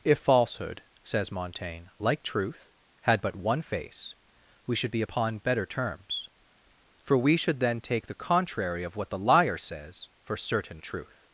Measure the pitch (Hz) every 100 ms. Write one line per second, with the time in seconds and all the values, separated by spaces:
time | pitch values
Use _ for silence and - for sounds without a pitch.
0 | 151 147 - 127 120 - 82 82 _ _
1 | - 107 98 95 90 - 90 82 87 _
2 | 104 147 - 110 98 - - _ _ _
3 | - 110 101 92 95 139 - 95 - -
4 | - - _ _ _ _ - 120 120 117
5 | 107 123 113 107 123 120 92 - 120 73
6 | - - - _ _ _ _ _ _ _
7 | - 135 135 165 - 135 120 117 - 117
8 | - - - 175 180 - 92 87 87 107
9 | 98 95 104 156 156 82 - 80 76 -
10 | - _ - 107 - 113 - 80 - 90
11 | - - _